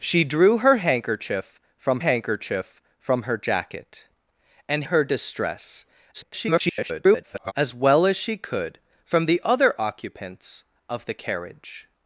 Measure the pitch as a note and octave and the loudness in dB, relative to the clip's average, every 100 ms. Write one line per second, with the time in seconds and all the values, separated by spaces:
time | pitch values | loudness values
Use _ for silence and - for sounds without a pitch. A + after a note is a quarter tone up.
0 | - F3+ D3 D3+ F#3+ A3+ C4 B3 E3+ B2+ | 2 2 2 6 6 6 4 4 2 0
1 | A2+ G#2+ - G2+ - _ _ _ - B2+ | -2 -6 -4 -6 -6 _ _ _ -2 0
2 | E3 B2 A2 G#2+ - G2 - _ _ _ | 0 0 0 -6 -2 -4 -6 _ _ _
3 | - B2+ A#2 A2+ - F#2+ - - - - | -2 -2 -2 -4 0 -2 -4 -14 -14 -20
4 | _ _ _ _ _ _ - D3 C#3 E3 | _ _ _ _ _ _ -6 -6 0 0
5 | C3+ C3+ - - F#2 - - - - _ | 2 0 -2 -4 -4 -6 -12 -14 -16 _
6 | _ - - - A3 E3 - - B2 D#2+ | _ -12 -10 -6 0 2 0 -4 -6 2
7 | F#2 A3 - - A2+ C#3 C3+ B2 C3+ D3 | 4 4 0 -10 -6 -2 -2 2 4 6
8 | F#3+ F#3 - G#3+ - A2 E2 - _ _ | 4 2 -4 -6 -4 -4 -4 -8 _ _
9 | - E3+ E3 F3 - B3 C4+ - G#2+ - | -2 0 2 0 2 2 2 2 -4 -4
10 | G#2 - F#2+ F#2 - - _ _ - A#2+ | -12 -10 -14 -12 -14 -14 _ _ -10 -10
11 | - A2 - F#2 F2 D#2 - - - _ | -8 -8 -6 -6 -6 -16 -18 -20 -20 _